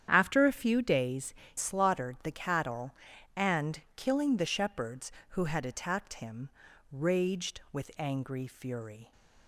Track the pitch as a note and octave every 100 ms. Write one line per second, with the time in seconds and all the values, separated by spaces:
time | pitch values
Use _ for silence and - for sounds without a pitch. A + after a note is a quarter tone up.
0 | - E3+ F3+ C#4 C#4 - A#3 A#3 B3 C#3+
1 | B2+ C3 - - - - - F#3+ F#3+ F#3
2 | B2+ B2 D#3+ - - E3+ C#3+ A#2+ B2+ -
3 | - - - - G3 E3 D3+ D#3 - -
4 | - C#4 D4 A3+ E3 - G3+ - A2+ B2+
5 | - - - - E3 D#3+ C3+ - - F#3+
6 | - - A2+ A2+ C3+ _ - - - C3+
7 | E3 F#3 F3+ F#3+ - - - C#3 - -
8 | D3 C3+ B2+ C3 C3 - B2+ A#2+ A2 G#2+
9 | A2+ _ - -